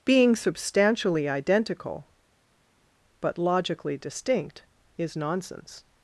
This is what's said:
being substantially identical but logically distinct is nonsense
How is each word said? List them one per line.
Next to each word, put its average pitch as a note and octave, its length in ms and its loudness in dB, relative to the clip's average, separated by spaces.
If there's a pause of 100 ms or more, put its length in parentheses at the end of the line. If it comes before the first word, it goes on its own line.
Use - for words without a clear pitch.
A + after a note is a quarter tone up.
being B3 320 6
substantially G3 920 0
identical D3 760 -2 (1120)
but - 180 -4
logically F3 600 -2
distinct D3+ 680 -4 (340)
is E3 180 -6
nonsense - 680 -6 (180)